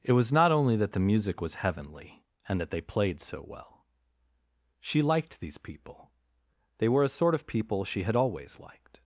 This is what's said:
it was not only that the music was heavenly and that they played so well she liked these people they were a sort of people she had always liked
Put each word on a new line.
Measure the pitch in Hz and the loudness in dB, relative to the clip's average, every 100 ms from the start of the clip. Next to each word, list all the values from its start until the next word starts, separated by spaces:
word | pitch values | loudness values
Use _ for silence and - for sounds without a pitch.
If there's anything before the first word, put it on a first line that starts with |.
it | - | 4
was | 123 117 | 4 4
not | 147 170 | 4 4
only | 156 135 110 | 4 4 2
that | 101 | 2
the | 95 | 2
music | 95 107 101 - | 4 4 2 -4
was | 82 | -6
heavenly | - 95 82 71 73 - - _ _ - | -2 -2 -2 -12 -14 -18 -20 _ _ -4
and | 92 | -4
that | 82 | -2
they | 85 | -6
played | - 110 101 78 | -4 0 0 -2
so | - 73 - | -10 -12 -12
well | - - _ _ _ _ _ _ _ _ _ _ _ | -16 -18 _ _ _ _ _ _ _ _ _ _ _
she | - 151 | -2 0
liked | 147 160 160 - | 2 0 -2 -14
these | 78 - | -14 -12
people | - 78 - - - _ _ _ _ _ _ _ | -16 -16 -18 -20 -20 _ _ _ _ _ _ _
they | 113 | 2
were | 131 | 2
a | 139 | 2
sort | - 170 | 2 2
of | 160 - | 2 -2
people | 113 107 98 | -4 -2 -4
she | 95 104 | -2 -4
had | 90 | 0
always | 117 127 80 67 - | 2 0 -2 -12 -16
liked | - - _ - | -18 -20 _ -20